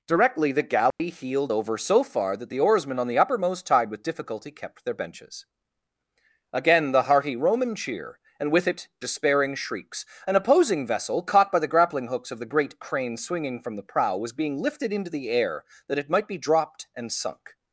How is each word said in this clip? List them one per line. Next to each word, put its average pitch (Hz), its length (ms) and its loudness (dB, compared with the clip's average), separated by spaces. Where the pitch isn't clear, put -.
Directly 165 440 2
the 131 120 0
galley 123 460 0
heeled 135 440 -2
over 110 260 0
so 214 260 2
far 101 340 -2
that 120 120 -12
the 127 120 -4
oarsmen 151 380 2
on 123 80 0
the 123 120 2
uppermost 185 480 0
tide 120 240 2
with 107 120 -10
difficulty 147 480 -6
kept - 340 -16
their 120 100 -4
benches. - 500 -12
Again 147 400 2
the 131 100 6
hearty 139 340 2
Roman 220 380 0
cheer, 95 440 -10
and 147 140 0
with 175 140 4
it - 200 -4
despairing 139 540 0
shrieks. - 500 -10
An 196 120 0
opposing 214 500 4
vessel, 113 360 -2
caught 196 280 4
by 180 80 2
the 151 80 0
grappling 156 400 2
hooks 123 240 -6
of 117 80 -10
the 117 60 -8
great 139 340 -2
crane 127 380 -6
swinging 139 440 -6
from 113 140 -8
the 101 80 -10
prow, 107 340 -2
was 117 160 -6
being 143 240 -4
lifted 226 360 -4
into 196 180 -6
the 135 180 -8
air 104 360 -2
that 139 100 -2
it 143 100 -8
might 131 200 0
be 196 80 -8
dropped 156 580 0
and 117 160 -10
sunk. - 440 -8